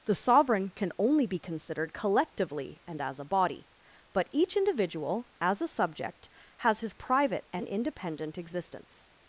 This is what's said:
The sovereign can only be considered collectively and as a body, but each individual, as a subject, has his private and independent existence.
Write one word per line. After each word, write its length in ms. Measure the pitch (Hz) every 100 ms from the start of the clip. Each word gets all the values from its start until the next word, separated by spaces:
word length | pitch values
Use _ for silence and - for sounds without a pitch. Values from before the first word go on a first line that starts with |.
The 100 | -
sovereign 540 | 190 - 254 277 202 190
can 220 | - 185 -
only 300 | 214 302 220
be 100 | 180
considered 560 | - 160 - 151 160
collectively 880 | - 208 208 320 - 180 147 135 151 -
and 120 | 156
as 200 | 135 135
a 60 |
body, 420 | 143 190 180 131 - _ - - -
but 160 | 196 -
each 240 | 277 381 403
individual, 720 | 392 285 180 160 147 208 247 _
as 180 | 175 202
a 80 | -
subject, 640 | - 180 156 113 - - - - -
has 220 | 233 214
his 140 | 220
private 520 | - - 262 285 180 -
and 160 | 180 160
independent 720 | 202 247 - 180 151 156 165
existence. 720 | 170 175 170 - - - - -